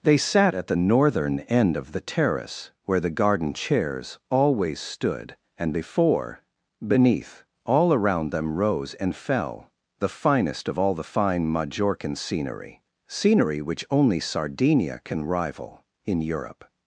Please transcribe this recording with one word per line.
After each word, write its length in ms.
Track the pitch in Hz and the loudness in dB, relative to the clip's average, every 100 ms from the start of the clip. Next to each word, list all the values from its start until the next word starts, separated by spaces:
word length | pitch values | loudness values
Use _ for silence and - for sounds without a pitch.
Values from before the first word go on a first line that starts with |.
They 140 | 147 147 | 4 4
sat 380 | - 202 196 | 4 4 4
at 100 | 92 | 0
the 220 | - 87 92 | -2 2 4
northern 540 | 120 147 104 73 69 | 4 4 2 -2 -2
end 360 | - 120 101 76 | 0 2 4 2
of 140 | 67 | -4
the 100 | 92 | -8
terrace, 720 | - - 139 69 53 - - _ | -4 0 0 0 -6 -14 -16 _
where 140 | - 92 | -2 0
the 120 | 85 | 0
garden 420 | 78 104 98 78 | 2 2 2 0
chairs 640 | 71 - 135 78 65 64 - _ | -4 -2 0 0 -6 -10 -16 _
always 480 | 131 143 123 85 76 | 0 2 2 -2 -4
stood, 560 | - - 110 65 60 - _ _ | -12 -4 -4 -4 -10 -20 _ _
and 120 | 82 | -2
before, 720 | 80 80 - 165 90 58 - _ _ _ _ | -2 -2 0 2 2 -4 -14 _ _ _ _
beneath, 580 | 107 110 127 82 - - _ _ - | 0 4 6 4 -4 -20 _ _ 0
all 260 | 135 175 | 2 4
around 380 | 139 101 87 78 | 2 2 0 -2
them 240 | 82 78 | -2 -2
rose 400 | 80 107 80 69 | 0 0 -2 -6
and 200 | - 95 | -4 -4
fell 540 | 82 - 127 73 53 - _ _ _ | -4 -2 -2 -2 -10 -18 _ _ _
the 100 | 98 | -6
finest 580 | - 156 139 85 65 - | -2 0 2 0 -2 -6
of 120 | 76 | -2
all 160 | 98 | -2
the 80 | 85 | -2
fine 440 | 78 117 101 90 | -4 -2 0 0
Majorcan 720 | 80 80 76 - 101 92 76 | 0 -2 -4 -2 -2 -2 -6
scenery 680 | 71 - 90 69 52 50 - _ _ _ | -8 -6 -4 -4 -8 -14 -20 _ _ _
scenery 540 | - 202 220 90 76 | 0 4 4 2 -2
which 240 | 73 82 - | -4 -6 -2
only 300 | 143 135 82 | 2 4 2
Sardinia 800 | - 87 76 69 135 147 78 62 - | -2 -4 -4 0 2 2 0 -6 -8
can 180 | 85 | -6
rival 580 | 76 90 82 - 57 - _ _ - | -2 -2 -4 -8 -14 -16 _ _ -4
in 140 | 87 | -2
Europe. 460 | 80 80 60 - - _ | -2 -4 -8 -16 -20 _